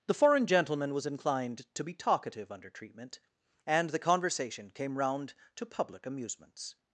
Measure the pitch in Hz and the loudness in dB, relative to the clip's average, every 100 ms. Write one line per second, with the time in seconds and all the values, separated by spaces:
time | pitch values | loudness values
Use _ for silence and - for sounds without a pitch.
0 | - 190 294 285 220 180 147 147 143 139 | -2 6 6 6 6 4 4 -2 -2 -2
1 | 143 139 156 131 123 117 - - 156 175 | -4 -2 0 0 -2 -8 -12 -8 -8 -4
2 | 247 175 - 110 98 98 92 - 107 104 | 0 0 0 -10 -12 -12 -14 -16 -16 -16
3 | 127 - _ _ _ _ - 156 170 151 | -16 -18 _ _ _ _ 2 2 2 0
4 | 160 180 175 - 123 107 101 - 139 135 | 4 4 2 -2 -6 -8 -14 -8 -6 -2
5 | 135 139 139 - _ - 226 - - 92 | -2 -2 -8 -14 _ -12 -8 -4 -4 -6
6 | - 139 113 - 78 - - - _ | -10 -8 -8 -12 -18 -16 -16 -16 _